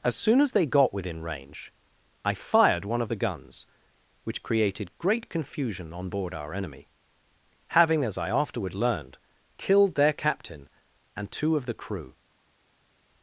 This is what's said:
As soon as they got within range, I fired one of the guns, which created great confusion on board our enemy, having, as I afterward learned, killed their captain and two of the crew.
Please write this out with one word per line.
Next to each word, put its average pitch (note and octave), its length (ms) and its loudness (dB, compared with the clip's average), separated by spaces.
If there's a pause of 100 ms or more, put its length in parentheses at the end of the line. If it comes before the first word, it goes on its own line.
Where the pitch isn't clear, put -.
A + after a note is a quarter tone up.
As A#2+ 120 2
soon B3 260 4
as C#4+ 100 2
they F3+ 140 2
got C3+ 280 4
within F2 280 -4
range, D2 500 -10 (540)
I G#2 80 2
fired A2 520 2
one A#2 160 -2
of A2+ 100 -2
the A#2 60 0
guns, D#2+ 500 -4 (580)
which - 200 -6
created G#2+ 540 -2
great A3 320 -2
confusion G#2+ 640 -6
on F2+ 160 -6
board F#2 240 -4
our D#2 200 -6
enemy, D#2 340 -6 (800)
having, D#3+ 380 4
as G2+ 120 -2
I E2+ 120 -2
afterward A2 440 0
learned, F#2+ 440 -2 (400)
killed G3 380 4
their D3 180 4
captain - 560 -4 (480)
and G2+ 140 -6
two D#3+ 260 0
of B2+ 80 -4
the A#2+ 80 -4
crew. D#2+ 420 -8 (1080)